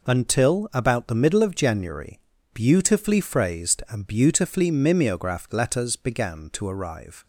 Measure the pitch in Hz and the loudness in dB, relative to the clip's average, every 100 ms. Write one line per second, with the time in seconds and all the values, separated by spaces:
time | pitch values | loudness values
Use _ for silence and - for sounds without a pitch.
0 | - 127 117 - 131 185 214 127 120 165 | 2 0 2 4 4 2 -2 -2 0 0
1 | - 113 147 208 220 - 135 104 90 73 | 0 0 2 4 0 0 0 0 -6 -10
2 | - - _ _ _ - 117 180 190 208 | -12 -18 _ _ _ -2 4 4 4 0
3 | - 208 - 143 92 85 87 - - 107 | 2 0 0 -2 -2 -4 -4 -4 -4 -12
4 | 95 104 139 - 180 - 175 147 143 180 | -6 2 4 4 -2 0 0 2 4 4
5 | 127 87 92 87 - 107 117 123 120 - | 2 0 -4 -6 -4 -4 -2 -2 -4 -4
6 | - 113 104 80 78 - 101 95 87 80 | -4 -4 -6 -6 -12 -8 -6 -6 -8 -10
7 | - - | -16 -20